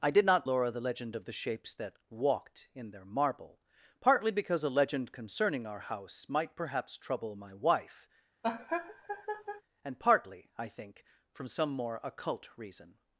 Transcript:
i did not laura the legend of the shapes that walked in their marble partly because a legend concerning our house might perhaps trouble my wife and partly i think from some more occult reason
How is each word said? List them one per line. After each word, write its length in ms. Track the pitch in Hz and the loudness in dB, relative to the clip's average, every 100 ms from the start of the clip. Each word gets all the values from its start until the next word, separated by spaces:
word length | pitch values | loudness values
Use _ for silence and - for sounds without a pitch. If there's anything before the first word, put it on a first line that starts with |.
i 60 | 147 | 6
did 160 | 170 | 6
not 240 | 196 185 | 6 4
laura 260 | 135 127 123 | 4 2 2
the 120 | 120 | 0
legend 340 | 123 120 117 107 | -2 -2 -4 -6
of 80 | |
the 80 | 95 | -6
shapes 420 | - 127 110 - - | -4 -4 -2 -4 -4
that 200 | 104 _ _ | -8 _ _
walked 580 | 113 139 117 - - - | 0 2 0 -4 -14 -14
in 180 | 135 113 | -14 -14
their 140 | 101 95 | -14 -6
marble 540 | 117 143 - 78 - _ _ - _ | 0 0 0 -14 -20 _ _ -20 _
partly 280 | 254 269 220 | 4 6 4
because 340 | 202 202 170 | 0 2 2
a 60 | 143 | 4
legend 420 | 131 139 139 120 | 4 4 2 -4
concerning 540 | - 110 - 214 139 110 | -8 -2 2 2 0 -4
our 140 | 104 | -8
house 480 | - 107 98 - - | -6 -6 -4 -8 -2
might 280 | 143 165 - | -2 -2 -4
perhaps 420 | 160 131 - - | -2 -2 -4 -8
trouble 380 | - 127 113 101 | -2 -2 -2 -8
my 180 | 101 | -12
wife 560 | 98 135 143 - - - _ _ _ 226 - - 339 370 - - 403 - 415 403 415 _ _ | 0 4 4 2 -18 -20 _ _ _ -2 -2 -4 -4 -4 -18 -12 -10 -6 -6 -8 -12 _ _
and 160 | 143 127 | -12 0
partly 500 | 233 214 95 92 - - | 4 4 4 -16 -14 -8
i 100 | 117 | -8
think 360 | - 104 - _ _ _ | -8 -14 -16 _ _ _
from 140 | - 127 | -10 -6
some 240 | - 151 | 0 0
more 300 | 135 117 113 | 0 -4 -4
occult 480 | 135 - 170 123 - - | -8 -6 -4 -4 -8 -12
reason 420 | 107 - 85 _ _ | -10 -10 -14 _ _